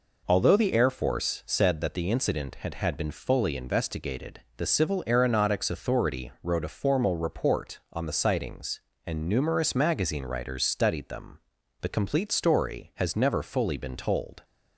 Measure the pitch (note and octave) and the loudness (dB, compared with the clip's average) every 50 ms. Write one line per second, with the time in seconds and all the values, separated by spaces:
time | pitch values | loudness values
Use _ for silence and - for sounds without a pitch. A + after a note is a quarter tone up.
0 | _ _ _ _ _ - F#2 F#2+ G2 C#3 F#3+ G#3 A3+ - - A2+ B2 C3 - - | _ _ _ _ _ 4 4 6 8 6 6 6 4 2 4 4 4 4 2 0
1 | - C2+ A#1+ A#1 - - - - _ - - - G#2 F#2 E2+ D2+ D#2+ D#2 - F2+ | -2 -2 0 0 -2 -4 -6 -6 _ -6 0 2 4 2 4 2 -2 -2 -2 -2
2 | E2+ F2+ A2+ C3 - - D#2 D2+ C#2+ C2 - - - - - - G2+ F2+ D2 E2+ | 0 0 0 0 0 0 -2 -2 -4 -6 -8 -6 -8 -8 -4 -2 -2 -2 -2 -2
3 | E2 D2+ - - - - C3 C3 G#2+ E2+ C#2 C2 B1+ B1+ G2 A2+ - - - - | -4 -6 -6 -6 0 0 2 2 2 0 0 -2 -2 0 0 0 0 -2 -8 -6
4 | - C#2+ C2 B1+ - - - - _ _ _ - E2+ - - - D#3 D#3+ G3 F#3+ | -4 -4 -6 -6 -8 -12 -14 -16 _ _ _ -4 -2 -2 2 2 2 2 0 -2
5 | - - A#2+ B2 B2+ B2 A2+ A2 G#2 G#2 G#2 G2 - - F2+ - - - B2+ B2+ | 0 2 2 2 4 4 2 2 2 2 0 0 -2 -6 -6 -4 -2 0 2 2
6 | G2 D#2 B1+ C2 B1+ A#1 - _ - F2 F2 E2+ D2 - - - - C3+ C#3 C3 | 2 0 -2 -4 -8 -10 -12 _ -2 0 0 0 0 -4 -8 -2 0 0 2 2
7 | A#2+ G2 F2 E2 E2 D#2+ - - - D3 G#2+ B1 - - - - _ _ - E2+ | 2 2 0 0 -2 -4 -4 0 0 0 0 0 -2 -8 -16 -18 _ _ -6 -4
8 | E2 D#2 - - - G#2+ - F3 - A#1 G#1 G1+ - - - - _ _ _ _ | -4 -2 -4 0 2 2 2 0 -2 -6 -10 -10 -8 -8 -10 -10 _ _ _ _
9 | _ E2+ E2 D#2+ D#2 E2+ G2+ B2 D3 D#3+ E3 E3 D#3 - - B2+ C#3+ E3+ D#3+ A#2 | _ -4 -2 -2 0 2 2 2 2 2 0 0 0 0 0 2 0 0 0 0
10 | F#2 E2+ D#2+ C#2+ C2+ B1+ B1+ B1 - - C2 A#1+ - - - - A#2 G#2+ F2 D2 | -2 -2 -2 -4 -4 -4 -4 -4 -4 -6 -4 -4 -2 -4 0 2 2 2 2 0
11 | C2+ _ A#1 A1 G1+ G1+ - - _ _ _ _ _ _ _ _ - - - A2 | -6 _ -10 -10 -10 -14 -18 -20 _ _ _ _ _ _ _ _ -6 -2 0 0
12 | G2+ - - D#3+ G#3 - - - - F3 D#3 G2+ C2+ A1+ A#1 A1+ - - _ - | 0 2 0 -2 0 0 -4 0 2 4 4 4 2 0 -4 -8 -10 -14 _ -2
13 | F#2+ E2+ - G#2+ B2 C#3 A#2 D#2+ C#2+ - - C3 A#2 F#2 D2+ C2+ - C2 B1+ B1 | -2 -2 0 0 0 2 2 0 -4 -2 -2 -2 0 0 -2 -4 -4 -6 -8 -6
14 | - G#2+ G2 D2+ G1+ - - - _ _ _ _ _ _ _ | -2 -2 -2 -2 -2 -6 -14 -20 _ _ _ _ _ _ _